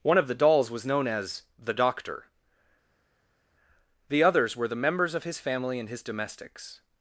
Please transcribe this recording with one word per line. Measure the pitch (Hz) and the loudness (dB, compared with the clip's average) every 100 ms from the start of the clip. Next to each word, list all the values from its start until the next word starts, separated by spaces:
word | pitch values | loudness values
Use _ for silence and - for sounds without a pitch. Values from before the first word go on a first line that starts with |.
One | 147 185 | 4 2
of | 135 | 2
the | |
dolls | 123 147 151 117 | 4 6 6 2
was | 117 | -4
known | 123 139 | -2 0
as | 127 110 95 - _ _ | 0 -2 -4 -10 _ _
"the | 117 | -6
doctor"; | 110 127 - - 73 - _ _ _ _ _ _ _ _ _ _ _ _ _ _ _ _ _ _ | 2 0 0 -10 -12 -14 _ _ _ _ _ _ _ _ _ _ _ _ _ _ _ _ _ _
the | 147 | 4
others | 165 175 113 | 4 4 0
were | 120 117 | -2 -4
the | |
members | 117 143 180 175 | -2 -2 0 -2
of | 160 | -2
his | 170 165 | -6 -8
family | 143 131 127 127 | -4 -4 -4 -6
and | 107 | -8
his | 120 | -10
domestics. | - 107 107 - - - - - _ _ | -8 -8 -8 -10 -18 -18 -20 -20 _ _